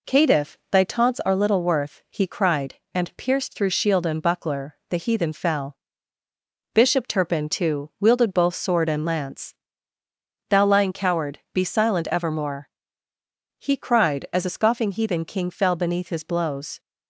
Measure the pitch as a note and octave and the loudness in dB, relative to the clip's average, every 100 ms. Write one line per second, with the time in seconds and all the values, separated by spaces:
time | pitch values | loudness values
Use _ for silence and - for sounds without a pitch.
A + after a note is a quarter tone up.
0 | - C4+ D4+ D#3+ D3 - _ F#3+ F#3+ - | 2 2 4 2 0 -12 _ 2 2 2
1 | A#3+ B3 F#3+ F#3+ G#3 G3 F3 D#3 C#3+ - | 0 0 -2 0 2 0 2 0 -2 -10
2 | _ - F#3+ - F#3+ D3+ C#3 - _ F#3 | _ -4 -4 0 0 0 -4 -10 _ -4
3 | F3 - - C4+ - - G3 - G#3 F#3+ | -4 -6 -2 -2 -2 -4 -2 0 2 2
4 | E3 D#3 E3+ F3 D#3+ C#3 C#3 _ _ E3+ | 0 0 -2 -2 -4 -4 -6 _ _ -4
5 | - A3+ D#3+ D#3 F3 D3+ C#3 - _ _ | -2 0 -2 -2 -4 -2 -6 -12 _ _
6 | _ _ _ _ _ _ _ - B3+ C4+ | _ _ _ _ _ _ _ 2 4 2
7 | - G3+ F3 D#3+ D3+ - E3+ D3 C#3+ _ | 0 -2 0 0 -2 -2 0 -2 -6 _
8 | G#3 A#3+ A3+ F#3 F3 - - F3 D#3+ D3+ | 2 4 2 2 2 0 -2 0 0 0
9 | D#3+ E3 C#3 - - _ _ _ _ _ | -2 -2 -4 -10 -18 _ _ _ _ _
10 | _ _ _ _ _ G3 G3+ G3+ G3 - | _ _ _ _ _ 2 4 4 2 -2
11 | F#3+ E3+ D3 C#3+ _ F#3 F3+ - A3+ F#3 | -2 0 -2 -8 _ -4 0 0 0 0
12 | E3 F3 E3 D#3 D3 C#3 C#3+ _ _ _ | -2 -2 -2 -2 -4 -6 -12 _ _ _
13 | _ _ _ _ _ _ - C#4 - A#3+ | _ _ _ _ _ _ -4 -4 2 2
14 | E3+ C#3+ - F3+ F3 - A3 A#3+ G#3+ F#3+ | 2 -2 -4 -4 -4 0 0 0 -4 -2
15 | A3 E3 E3 F#3+ F3+ - F#3+ D#3+ E3+ F3+ | -2 -2 -4 -4 -4 0 -2 0 -2 -2
16 | F3 D#3+ - E3+ E3 C#3 D3 - _ _ | -4 -8 -4 -2 -2 -4 -10 -16 _ _